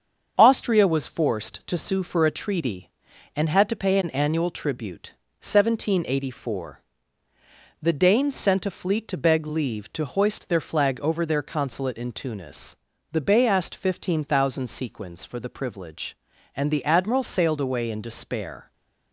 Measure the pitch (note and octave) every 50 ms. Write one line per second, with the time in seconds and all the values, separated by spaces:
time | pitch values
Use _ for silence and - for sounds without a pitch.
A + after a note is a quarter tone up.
0 | _ _ _ _ _ _ _ - G#3 B3+ C4+ - - - A3+ G#3+ G3+ F3+ D#3+ D#3
1 | - - _ - D#3+ C3+ A2+ G#2+ - - - - _ - F3+ D#3+ - - F#3+ F#3+
2 | F3+ - - E3+ D#3+ D#3 D3+ - - - G3+ F3+ C#3+ B2 G2 F2+ F2+ _ _ _
3 | _ _ - - - _ _ C#3+ D#3 D#3 D3+ F#3+ G#3 G#3 A3+ - - G3 F#3+ G3
4 | F#3 D#3+ - C3+ D3 D3 D#3 E3 E3+ F3 - - - D3 B2+ B2 A#2 G2 E2+ -
5 | - - _ _ _ _ _ _ - - - G#3 G3 A3+ A3+ A3 - G#3+ G3 F3+
6 | D#3+ - C3+ C#3 C3+ C3 B2 - - A#2+ G#2+ F#2+ E2+ D2+ C#2+ - _ _ _ _
7 | _ _ _ _ _ _ _ _ _ _ - - - - _ _ D3 D#3+ D#3+ C3+
8 | F3+ F3+ G3+ B3 C#4+ C#4+ C4 - - G3+ F#3 F#3+ - G3+ - - - F#3 G3+ A3+
9 | A3 - - C#3+ B2+ E3 D#3+ D#3+ D3+ D#3 D3+ D#3+ D3+ C3 A2+ G#2 G2+ - - -
10 | D3+ B2+ - F#3+ G3+ G#3+ - - - _ F3 E3 - - - D#3 D3 C#3 B2+ -
11 | - D#3 D#3+ D#3 E3+ D3 D#3 D3 C#3+ - - D#3 C#3+ C3 - - C3+ C3 A2+ -
12 | A#2+ B2 A2+ - - B2+ A2+ G2+ E2+ C#2+ - - - - - _ _ _ _ _
13 | _ _ - D#3+ C3+ F#3+ G3+ A#3 B3+ A#3 G3+ F#3+ E3+ - - - - F#3 F3+ -
14 | - - E3 D#3 D3 - D3+ C#3 C3+ C#3 B2+ - C3 A#2+ - - C3 A2+ _ -
15 | G#2 F2 E2+ F2 - - - A#2+ A2 A#2+ _ - C#3 B2 F#2+ G2 F#2 D#2+ D#2+ -
16 | - - - _ _ _ _ _ _ _ _ - C#3+ D3 D3+ C#3+ - C#3+ D#3+ F3+
17 | F3+ G3+ A#3+ C4+ B3 - - - E3+ D#3+ D#3 C#3 C#3+ B2+ C3 A#2+ A#2+ A#2 G#2+ G#2+
18 | G#2 A#2 - - - _ B2+ A2 F#2+ D#2+ C#2+ A#1 - _ _ _ _ _ _ _
19 | _ _